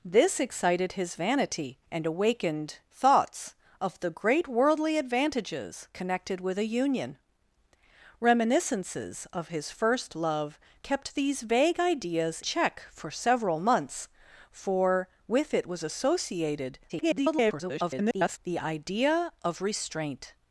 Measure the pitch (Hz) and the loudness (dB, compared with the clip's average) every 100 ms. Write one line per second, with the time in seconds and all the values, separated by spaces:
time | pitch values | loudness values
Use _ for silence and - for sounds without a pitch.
0 | 185 196 359 - 277 - 180 175 185 - | 4 4 6 2 -4 0 0 2 0 -2
1 | 175 - 175 277 196 - 135 131 _ 160 | -6 -4 -2 0 0 -4 -8 -10 _ -4
2 | 160 165 214 240 175 151 151 - _ - | -4 0 0 2 -2 -2 -8 -12 _ 0
3 | 262 247 - - - _ _ _ 185 - | 6 6 4 -8 -14 _ _ _ -6 -4
4 | 175 160 208 302 311 233 277 311 311 311 | -6 -2 2 2 2 2 4 4 2 0
5 | 262 240 302 269 190 151 95 - - - | 0 0 0 -2 -4 -8 -8 -12 -16 -8
6 | 185 185 - 185 185 185 220 240 277 247 | -4 -4 -4 -4 -2 -2 -2 0 0 0
7 | 123 123 _ _ _ _ _ _ _ - | -4 -10 _ _ _ _ _ _ _ -20
8 | - _ 233 240 226 285 - 214 180 139 | -20 _ 4 4 6 4 2 -4 -4 -6
9 | 92 - - 185 156 165 - - 220 247 | -8 -10 -8 -8 -6 -6 -8 -2 0 0
10 | - 160 165 151 151 - _ _ - 269 | -4 -4 -2 0 -4 -8 _ _ -4 -4
11 | - - 277 269 220 233 320 339 349 311 | -4 -2 -2 -2 0 4 4 2 0 0
12 | 175 165 165 160 - - 285 - - - | -2 0 -2 -4 -4 0 0 -2 -20 -12
13 | 160 - 240 247 208 160 202 233 139 - | -12 -2 2 2 2 2 2 2 0 -10
14 | - _ - - - - - 185 185 185 | -14 _ -20 -20 -20 -8 -2 2 4 2
15 | 185 _ - 240 302 208 - 175 156 - | -2 _ 0 0 2 0 0 -6 -6 -2
16 | 262 349 - 180 156 147 131 - _ 160 | 0 0 -2 -2 -2 -2 -6 -10 _ -2
17 | 320 294 277 311 220 156 180 - 175 135 | 0 2 2 4 2 2 -6 -2 -2 0
18 | 208 202 165 - - 170 156 156 147 202 | 0 2 0 -2 -6 -2 -2 -4 -4 0
19 | 277 330 339 _ 170 165 190 208 - 160 | 2 2 -2 _ -4 -2 -4 -4 -6 -4
20 | 151 127 - _ _ | -6 -6 -14 _ _